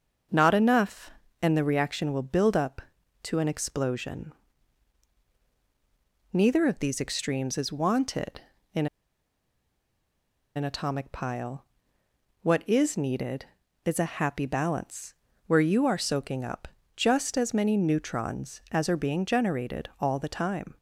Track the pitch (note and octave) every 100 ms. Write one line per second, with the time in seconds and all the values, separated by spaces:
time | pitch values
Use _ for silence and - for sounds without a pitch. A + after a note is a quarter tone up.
0 | _ _ _ D#3 D#3+ G3 A3+ B3 G3+ -
1 | - - _ _ E3 D#3 D3 C#3+ C#3+ -
2 | D3+ C#3 C3 F3 G#3 F#3+ C#3 - - _
3 | _ _ - D#3+ D3+ D3+ - C#3+ C3+ B2
4 | - B2+ D#3 - _ _ _ _ _ _
5 | _ _ _ _ _ _ _ _ _ _
6 | _ _ _ F3+ G#3+ D#4+ D#4 - C#3+ C3+
7 | C#3 - - C3+ C3 C3+ C#3 C#3+ E3 B3
8 | C4 - - - - _ _ D#3+ D3+ _
9 | _ _ _ _ _ _ _ _ _ _
10 | _ _ _ _ _ D3 C#3+ - D3 C#3
11 | C3+ - C3 A#2+ A#2+ C3+ _ _ _ _
12 | _ _ _ _ E3 E3 - A#3 D4 -
13 | C#3 B2+ B2+ C3 - _ _ _ - E3
14 | E3 - D3 - C3+ C3+ D#3+ D3+ - -
15 | - _ _ _ - D#3+ D#3+ G#3 C#4 F#3
16 | - C#3+ - C3 B2 - - _ _ -
17 | A3+ C4+ - C4 A#3+ G#3+ G#3 G#3+ E3 D#3
18 | - A#2+ A2+ B2+ C#3 - _ D#3+ D#3 E3+
19 | C#3+ D#3 F#3+ A#3+ A3 C3+ B2 - - _
20 | C#3 C3+ D3+ - F3 F#3 - -